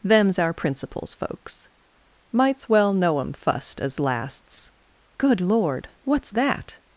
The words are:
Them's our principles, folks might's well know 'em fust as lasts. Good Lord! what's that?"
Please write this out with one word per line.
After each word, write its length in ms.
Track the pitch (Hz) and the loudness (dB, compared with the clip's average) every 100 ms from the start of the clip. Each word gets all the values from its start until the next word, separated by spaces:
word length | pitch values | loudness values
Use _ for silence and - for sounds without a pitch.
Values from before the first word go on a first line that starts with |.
Them's 360 | 190 220 196 185 | 6 4 6 2
our 140 | 165 | -2
principles, 600 | 165 156 135 - - - | 0 -4 -4 -8 -8 -6
folks 560 | - - - - - - _ _ _ _ _ _ | -6 -6 -8 -12 -16 -16 _ _ _ _ _ _
might's 380 | 226 269 262 - | 0 2 0 2
well 240 | 214 202 | 4 4
know 260 | 196 175 147 | 2 2 0
'em 140 | 135 | -4
fust 480 | 139 - - - - | -4 -2 -2 -6 -6
as 180 | 139 - | -6 -2
lasts. 720 | 139 120 123 - _ - - _ _ _ _ - | -2 -2 -6 -10 _ 0 0 _ _ _ _ -2
Good 240 | 277 214 | 2 2
Lord! 480 | 180 226 175 131 - _ | 2 2 0 -2 -8 _
what's 260 | - 285 - | -2 -2 0
that?" 480 | 214 277 - - - _ | -2 -2 -2 -8 -18 _